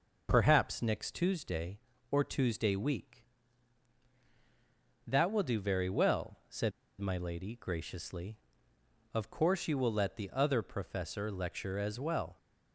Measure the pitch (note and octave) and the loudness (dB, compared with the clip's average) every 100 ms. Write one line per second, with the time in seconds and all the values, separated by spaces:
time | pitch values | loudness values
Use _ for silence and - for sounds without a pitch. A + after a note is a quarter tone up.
0 | _ _ - B2 G2+ D3+ - - A#2 - | _ _ 4 6 8 6 4 -2 0 0
1 | - - F3+ F3+ - E2 E2+ G2+ _ _ | -4 0 0 0 -2 -2 -2 -8 _ _
2 | _ C#3+ C#3 - B2+ A2 G#2+ G2 B2+ C3+ | _ 0 0 2 2 2 2 2 0 -2
3 | - - _ _ _ _ _ _ _ _ | -6 -20 _ _ _ _ _ _ _ _
4 | _ _ _ _ _ _ _ _ _ _ | _ _ _ _ _ _ _ _ _ _
5 | - C3+ F3+ A3 D3 A2+ G2 F#2 F#2 G#2+ | 0 2 2 0 0 0 2 0 0 2
6 | F#3 F#2+ - - _ - A2 - _ - | 2 2 -4 -12 _ -4 -4 -4 _ -6
7 | G2 F#2 F2 E2+ F#2+ A#2 - E2+ - F2 | -2 -2 -2 -4 -6 -8 -4 -4 -4 -10
8 | - F2 F#2 G#2+ _ _ _ _ _ _ | -8 -8 -8 -12 _ _ _ _ _ _
9 | _ A2+ G#2 - E3 F#3 - C#3+ B2 G#2+ | _ -6 -6 0 0 2 -2 0 2 2
10 | G2 - G2+ - C#3 B2+ - G#2 F#2 F#2+ | 0 -2 -6 -2 2 2 0 -8 -4 -6
11 | E2+ - G#2+ F#2+ F2+ - G2 G2 G#2 G#2+ | -4 -4 -4 -2 -4 -4 -4 -2 -2 -4
12 | D3 D3+ D#2 - _ _ _ | -4 -4 -4 -10 _ _ _